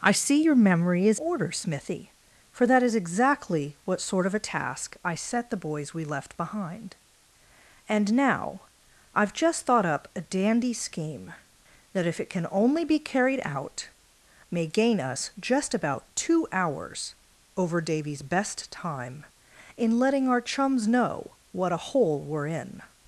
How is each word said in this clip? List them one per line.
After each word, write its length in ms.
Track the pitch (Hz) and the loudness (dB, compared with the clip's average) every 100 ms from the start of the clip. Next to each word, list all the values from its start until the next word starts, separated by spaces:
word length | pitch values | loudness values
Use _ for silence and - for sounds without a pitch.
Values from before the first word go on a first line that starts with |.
"I 80 | - | 4
see 300 | 196 - 285 | 2 2 4
your 140 | 320 | 6
memory 520 | 269 202 170 175 175 202 | 6 6 6 2 4 2
is 120 | 208 | 2
order, 340 | 320 339 175 | -2 -2 -4
Smithy, 600 | - - 143 - 165 - _ _ _ _ | -4 -6 -6 -6 -10 -12 _ _ _ _
for 120 | - 240 | -2 4
that 160 | 254 | 4
is 120 | 247 | 4
exactly 800 | 220 170 180 262 277 - 165 143 - | 0 -2 0 2 2 -2 -4 -4 -8
what 180 | - 185 | -6 -4
sort 260 | - 190 185 | -2 0 0
of 80 | |
a 40 | 208 | -2
task 560 | - 151 135 135 - - | -4 -6 -6 -8 -12 -8
I 120 | 175 | -6
set 360 | 165 - 240 240 | -6 -4 -6 -4
the 60 | 202 | -6
boys 360 | 160 151 143 | -6 -6 -6
we 120 | 165 | -8
left 320 | 151 143 - - | -6 -6 -8 -8
behind. 580 | 165 208 175 190 190 - _ _ _ _ _ _ - - - | -6 -6 -8 -10 -14 -18 _ _ _ _ _ _ -20 -20 -2
And 240 | 214 202 | 0 4
now, 540 | 240 277 - - - - _ _ _ _ | 4 4 2 -2 -10 -18 _ _ _ _
I've 180 | - 208 | 0 0
just 320 | - 330 330 | 2 0 2
thought 200 | - 240 | 2 4
up 220 | 180 147 - | 4 0 -4
a 60 | - | -12
dandy 520 | 156 185 202 233 247 | -4 0 2 2 0
scheme 600 | 226 - - 156 139 160 - _ _ _ - _ | -4 -8 -6 -8 -8 -14 -18 _ _ _ -20 _
that 140 | 190 175 | -2 0
if 140 | 160 | -2
it 80 | - | -4
can 180 | 185 165 | -4 -2
only 360 | 196 233 311 | 2 4 2
be 140 | 302 311 | 2 0
carried 420 | 302 262 254 269 | 2 2 2 0
out, 460 | - 143 139 - - _ _ _ _ _ _ | -4 -6 -6 -12 -14 _ _ _ _ _ _
may 160 | 175 160 | -4 0
gain 340 | 214 233 208 | 2 2 2
us 300 | 131 123 - - | -2 -4 -8 -10
just 380 | - 269 - | 0 0 0
about 300 | 208 151 135 - | -2 -2 -2 -6
two 320 | - - 330 311 | -6 2 2 2
hours 640 | 190 175 135 - - - - _ _ _ - | -2 -2 -2 -8 -10 -12 -14 _ _ _ -4
over 240 | 175 170 | 0 0
Davy's 420 | 165 156 147 143 | 0 -2 -2 -8
best 480 | 139 180 208 - - | -2 -2 -2 -8 -14
time, 540 | - 175 139 123 143 - _ _ - - - | -10 -8 -8 -8 -12 -18 _ _ -20 -20 -2
in 220 | 226 233 | 2 4
letting 300 | 262 277 262 | 4 2 2
our 120 | 247 | 2
chums 460 | 240 - 269 262 214 | 0 0 2 2 4
know 480 | 247 208 - - _ _ | 4 2 -2 -10 _ _
what 220 | 180 180 | -2 0
a 140 | 165 - | -2 0
hole 360 | 277 185 147 | 4 4 2
we're 240 | 143 151 147 | -2 -4 -2
in." 360 | 160 123 - - _ | -4 -8 -14 -20 _